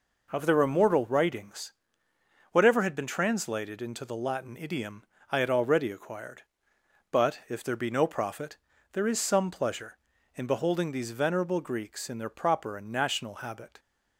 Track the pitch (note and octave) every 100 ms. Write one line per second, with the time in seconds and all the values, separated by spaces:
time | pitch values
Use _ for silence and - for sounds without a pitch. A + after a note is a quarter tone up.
0 | _ _ _ C#3+ D#3 D3+ C#3 D3 G#3 E3
1 | A2+ C#3 E3+ A2+ G2+ - - _ _ _
2 | _ _ _ _ _ E3+ A3 A#3+ F#3+ C#3+
3 | C#3 - F#3+ A3 - A2 G#2 G#2+ A#2+ A#2+
4 | A#2+ A#2 B2 C3 C3 A#2+ D#3 D#3+ G#2 G#2
5 | _ _ _ C#3 B2+ B2 A#2+ D#3+ A#2+ G2
6 | - G#2+ - - _ _ _ _ _ _
7 | _ B2+ B2 - - A#2 - A#2 A#2+ B2
8 | E3 - G#2 - D3 - _ _ _ F#3+
9 | G#3+ A3 - G3 F#3 - B2 - A2 -
10 | _ _ _ - B2+ B2 E3 F3 E3 C3
11 | A#2 A#2 D3+ F3+ F3+ F3+ D3 A#2+ G#2 -
12 | - A#2 A2+ - E3+ D#3+ A2 G#2 G#2 B2
13 | C#3 - A2+ G2+ A#2+ A2 A#2+ - _ _
14 | _